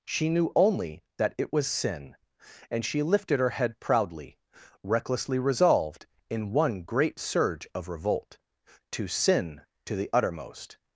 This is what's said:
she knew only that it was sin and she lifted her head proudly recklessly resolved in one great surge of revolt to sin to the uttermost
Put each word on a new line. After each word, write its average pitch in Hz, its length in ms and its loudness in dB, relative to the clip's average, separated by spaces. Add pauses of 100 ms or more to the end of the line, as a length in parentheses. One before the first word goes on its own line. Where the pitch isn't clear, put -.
she - 280 -2
knew 170 240 2
only 113 480 2 (140)
that 107 200 0
it - 160 -2
was 147 140 0
sin 73 480 -4 (560)
and 117 120 -2
she 147 200 -2
lifted 160 360 0
her 127 120 2
head 120 280 -2
proudly 85 600 -2 (420)
recklessly 117 560 -2
resolved 127 720 2 (200)
in 107 260 -4
one 123 280 0
great 123 380 -2
surge 101 560 -2
of 87 120 -6
revolt 90 520 -4 (540)
to 101 140 -4
sin 90 540 0 (240)
to 110 100 -4
the 98 160 -2
uttermost 90 680 0 (160)